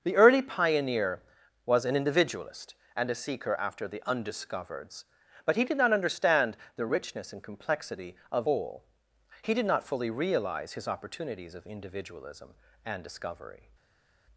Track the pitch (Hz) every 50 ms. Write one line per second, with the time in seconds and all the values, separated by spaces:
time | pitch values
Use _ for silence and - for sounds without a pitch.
0 | _ 175 - 185 214 240 262 269 262 - - - 175 165 156 147 139 131 123 113
1 | 101 92 90 - - _ _ _ _ _ _ _ _ - 120 123 120 123 135 143
2 | 139 147 131 175 170 123 - 92 78 - - - - - - _ _ _ _ 120
3 | 123 123 117 - - 143 139 - - 113 101 - 98 101 - - 107 95 98 104
4 | - - - 123 107 104 - - - _ - 95 87 - 80 67 76 - - -
5 | - _ _ _ _ _ - - _ - 165 208 247 - 320 269 254 233 220 202
6 | 180 165 - - - 175 160 147 127 113 107 - - - _ - 120 113 139 180
7 | 175 - - 113 95 - - 98 - - 104 - - - 151 147 - - 104 92
8 | 92 87 - - - _ - 123 113 143 143 110 85 60 - 67 _ _ _ _
9 | _ _ _ _ _ _ - - - - 220 247 233 196 165 131 - - 143 123
10 | 123 113 110 123 160 190 180 131 101 92 82 76 76 82 - 120 107 117 98 -
11 | - 101 - - 165 139 110 92 87 85 85 87 - 90 107 104 101 95 90 98
12 | 90 - 90 78 65 71 73 - - 65 - _ _ _ _ _ _ 113 104 92
13 | 82 80 - - - 87 85 - 67 52 50 - - _ _ _ _ _ _ _
14 | _ _ _ _ _ _ _